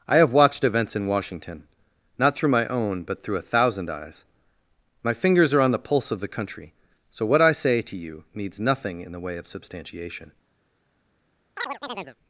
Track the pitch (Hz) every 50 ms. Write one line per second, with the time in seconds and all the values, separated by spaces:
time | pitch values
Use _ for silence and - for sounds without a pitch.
0 | _ - 127 156 170 131 120 143 143 139 - - - 123 101 117 113 - - 107
1 | 101 98 101 101 95 - 92 82 - - 85 78 - _ _ _ _ _ _ _
2 | _ _ _ - 127 143 139 - - 147 127 120 117 - 127 123 110 104 95 90
3 | 85 - 95 - - - 101 90 - - - 117 123 123 101 95 90 82 78 76
4 | 76 78 80 - _ _ _ _ _ _ _ _ _ _ _ _ _ _ _ _
5 | - 117 113 - - 185 185 175 170 139 139 143 131 131 120 107 - - 147 139
6 | - - 117 92 98 - - - 107 - - - 82 82 _ _ _ _ _ _
7 | _ _ - - 113 107 131 156 165 160 151 - - 135 120 117 107 - 101 92
8 | 85 80 78 78 - _ _ 107 101 98 - - 107 127 135 - - 101 87 87
9 | 87 90 85 87 87 90 87 85 85 - - 92 - - - 87 80 - - 85
10 | 85 87 - - 80 76 _ _ _ _ _ _ _ _ _ _ _ _ _ _
11 | _ _ _ _ _ _ _ _ _ _ _ - - 254 - - - 254 240 202
12 | 170 131 117 _ _